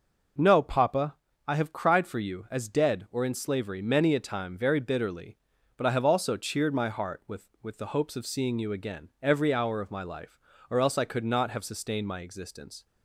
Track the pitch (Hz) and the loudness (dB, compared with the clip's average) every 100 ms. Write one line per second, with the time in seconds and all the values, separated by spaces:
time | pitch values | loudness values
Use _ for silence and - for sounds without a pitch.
0 | _ _ _ - 180 180 - 135 120 135 | _ _ _ 2 6 6 6 2 4 2
1 | 147 - _ _ - 147 151 - 165 175 | -2 -6 _ _ -4 -2 -2 0 4 4
2 | 185 123 101 92 101 131 110 147 151 101 | 2 -4 -4 -6 -6 -8 -2 2 2 0
3 | 98 120 127 123 - 135 104 92 104 139 | -4 -2 -2 -2 -2 -2 -2 -4 2 4
4 | 165 139 - 101 92 90 127 151 123 127 | 4 2 0 -6 -6 -2 0 0 0 -2
5 | 107 85 87 - _ _ _ _ 127 127 | -2 -4 -14 -20 _ _ _ _ 0 4
6 | 135 185 - 101 - 143 151 139 117 110 | 4 2 2 -2 -2 0 2 2 -2 -2
7 | 98 85 - 101 _ _ 113 - 104 143 | -6 -6 -10 -12 _ _ -12 -10 -4 -2
8 | 151 131 117 - 127 117 107 101 107 92 | -2 -6 -6 -2 0 0 -2 -4 -6 -10
9 | - _ 139 147 151 127 117 110 98 98 | -14 _ 2 2 4 2 0 -2 -4 -8
10 | 90 78 - _ _ _ - 123 135 139 | -8 -10 -14 _ _ _ -2 2 4 2
11 | 120 123 113 120 120 110 - 107 - 107 | -2 -2 0 0 0 -4 -8 -10 -4 -4
12 | 101 92 87 95 87 - 73 - _ _ | -4 -6 -10 -12 -12 -14 -16 -18 _ _